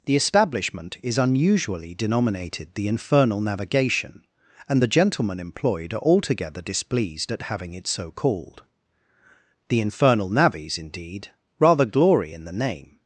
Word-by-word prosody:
The 140 - +2
establishment 140 - +1
is 120 -1 -3
unusually 130 - +1
denominated 95 -6 -3
the 105 0 -4
'Infernal 115 0 +2
Navigation', 105 +5 -1 0.4
and 135 -2 +2
the 125 - +3
gentlemen 135 - +2
employed 85 +1 -4
are 110 - -4
altogether 140 - +1
displeased 100 -3 -3
at - - -6
having 90 -5 -7
it 90 0 -14
so 80 - -3
called. - - -4 1.1
The 120 -2 +2
'Infernal 110 -2 +2
Navvies', 80 -6 +2
indeed, 85 +5 -12 0.3
rather 155 -3 +6
glory 135 - +3
in 80 0 -15
the 85 - -12
name. 115 - -5
105 Hz, 135 wpm, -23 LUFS, 90-135 Hz, 1.1 s, rather